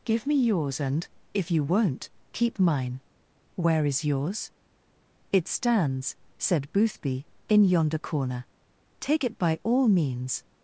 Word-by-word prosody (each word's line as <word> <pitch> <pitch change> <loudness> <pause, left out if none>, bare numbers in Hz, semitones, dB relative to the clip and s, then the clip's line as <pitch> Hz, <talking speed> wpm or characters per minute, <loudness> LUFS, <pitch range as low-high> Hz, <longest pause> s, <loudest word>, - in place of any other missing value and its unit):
Give 225 +1 -1
me 295 +1 +2
yours, 190 - +1
and, 145 +3 -2 0.3
if 190 -4 -2
you 160 -3 +3
won't, 175 - 0 0.2
keep 235 -2 -1
mine. 130 -8 +1 0.5
Where 165 -3 +2
is 145 +2 0
yours?" 150 +7 -2 0.8
"It 190 -4 +3
stands," 160 - 0 0.2
said 155 -7 0
Boothby, 155 -10 0 0.2
"in 210 -1 +7
yonder 160 -5 +3
corner. 130 -6 -3 0.5
Take 295 0 0
it 235 -3 -2
by 165 -3 +1
all 245 +3 +3
means." 130 - +1
165 Hz, 135 wpm, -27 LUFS, 140-210 Hz, 0.8 s, in